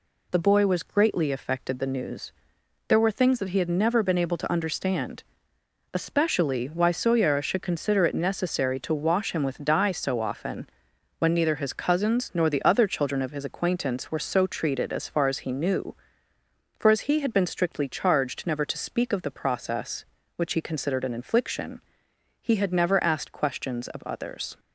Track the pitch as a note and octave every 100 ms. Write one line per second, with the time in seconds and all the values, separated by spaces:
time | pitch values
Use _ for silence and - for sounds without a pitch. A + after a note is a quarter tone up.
0 | _ _ _ F3 F3+ G3+ G3+ F3+ - -
1 | G#3+ F#3 D3+ C3+ - C3 - C3 C3+ C3
2 | G#2 B2 - _ _ _ _ _ _ A3
3 | A3 - B3+ C4 F#3+ F#3 E3+ F3 A3 A#3
4 | F#3 F3+ E3+ E3+ - E3+ D#3+ - F#3+ F3+
5 | A2 - _ _ _ _ _ _ _ -
6 | - C#4+ E4 - D3+ C3 B2+ E3 F3 F3+
7 | A#3 A#3+ E3+ C#3+ - F#3 - E3+ - G#3
8 | E3+ B2 F3+ G3 F3+ - C3 C3 - D#3
9 | D#3+ F3+ - E3 C3+ - C#3+ D#3+ G3+ F3+
10 | - B2 A2 - B2+ A2 - _ _ _
11 | _ _ E3 E3+ D#3+ D#3 C#3+ - - F3+
12 | G#3 A#3+ - F3 D#3+ D3 D#3+ A3 G#3+ -
13 | C#3 C3+ C3 D3 C3+ - F3 F3+ C3+ B2
14 | - D#3 - F#3+ F#3 - D#3 B2+ G#2 B2
15 | - D3+ C3+ C3+ - C3 E3+ F#3 - -
16 | _ _ _ _ _ _ _ _ G#3+ G#3+
17 | - D4+ C#4 G#3 F3+ - F3 - C#3 -
18 | F#3 D3+ C3 - E3+ D3+ D3 - - -
19 | A#3+ F#3+ C#3+ - C3+ B2 - A#2 A#2+ -
20 | - _ _ - E3+ E3+ - D#3 - C3
21 | C3 A#2+ - A3+ - - E2 - _ _
22 | _ _ _ _ - G#3 G3 F3+ F3 F#3+
23 | - D#3 - - C#3+ - C3+ A#2+ - -
24 | - - - - - - _